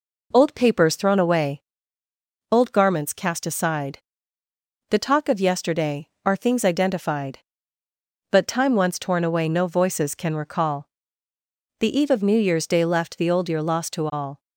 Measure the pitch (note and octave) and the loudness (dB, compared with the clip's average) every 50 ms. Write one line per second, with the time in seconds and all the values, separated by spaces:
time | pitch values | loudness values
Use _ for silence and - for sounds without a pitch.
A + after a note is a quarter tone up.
0 | _ _ _ _ _ _ - - C#4+ D4 _ - B3 A#3 A3 - E3 D#3+ - - | _ _ _ _ _ _ 4 4 4 4 _ 2 2 2 4 4 2 2 2 0
1 | - G3 G3 G3 F3+ E3+ F3 E3 D3+ C#3 C#3 - _ _ _ _ _ _ _ _ | 0 2 2 2 2 2 2 0 0 -2 -4 -8 _ _ _ _ _ _ _ _
2 | _ _ _ _ _ _ _ _ _ _ A3 A#3 B3 A#3+ - G#3 G3 G3 F3+ D#3 | _ _ _ _ _ _ _ _ _ _ 2 2 2 2 2 2 2 2 2 -2
3 | D3 - - - - F3+ E3+ - - E3+ - - F3+ E3 D#3+ D3+ C#3+ C3+ C#3 _ | -4 -6 -8 -6 -6 -6 -6 -4 -8 -8 -4 -2 -2 -2 -2 -4 -6 -8 -10 _
4 | _ _ _ _ _ _ _ _ _ _ _ _ _ _ _ _ _ _ - - | _ _ _ _ _ _ _ _ _ _ _ _ _ _ _ _ _ _ -2 -2
5 | - - C4+ D4+ - - A#3+ F#3 F#3+ F3+ F3+ - - F3 E3 E3+ D#3+ D3+ C#3+ C#3+ | 0 2 0 0 2 0 0 2 2 0 0 0 -4 -4 -2 -2 -2 -2 -4 -6
6 | D3 _ _ _ _ G3 G3 - - A#3+ B3+ A#3+ - F#3+ E3+ F3 F#3 F#3+ F#3+ E3+ | -10 _ _ _ _ -2 -2 0 0 0 0 2 2 0 2 2 0 -2 -2 -4
7 | - E3 D3+ C#3+ C#3 C3+ C3+ _ _ _ _ _ _ _ _ _ _ _ _ _ | -4 -4 -4 -4 -6 -8 -12 _ _ _ _ _ _ _ _ _ _ _ _ _
8 | _ _ _ _ _ _ - G3 F#3 - - B3 C4 C#4 B3+ G#3 F#3 F#3 - - | _ _ _ _ _ _ 2 2 2 2 -2 0 2 2 4 2 2 0 -2 -4
9 | - - F3+ F3 E3+ E3 E3 E3 D#3+ D#3+ D#3+ F3 F3+ F3 E3 F3+ F3+ F#3 - - | -4 -2 -2 0 0 0 0 0 0 0 0 0 -2 0 2 0 0 0 0 -2
10 | D#3 C#3+ - - - E3 D#3 D#3 D3 _ - F3+ E3 D#3 D3 C#3+ C#3+ _ _ _ | -4 -4 -4 -4 -4 -4 -4 -4 -6 _ -2 -2 0 0 -2 -6 -8 _ _ _
11 | _ _ _ _ _ _ _ _ _ _ _ _ _ _ _ _ A3+ G#3+ - C4+ | _ _ _ _ _ _ _ _ _ _ _ _ _ _ _ _ -2 0 0 0
12 | D4 C#4+ C#4 G#3 G3+ G3 G#3 A3+ G#3+ F#3 E3+ D#3+ - - F3+ E3+ E3+ E3 F3 E3 | 2 2 0 0 2 2 2 2 2 2 0 -2 -2 0 0 0 2 2 0 -2
13 | E3+ - - - E3+ E3+ F3 F3+ F3+ F3 D#3+ D#3 D#3 E3 D#3+ E3 E3 - - E3+ | -2 -4 -6 -4 -2 0 0 0 0 -2 -4 -4 -2 -2 -2 -4 -4 -6 -6 -6
14 | D#3 D3+ D3 D3 C#3+ C#3 C#3+ _ _ _ _ | -6 -4 -4 -6 -8 -8 -10 _ _ _ _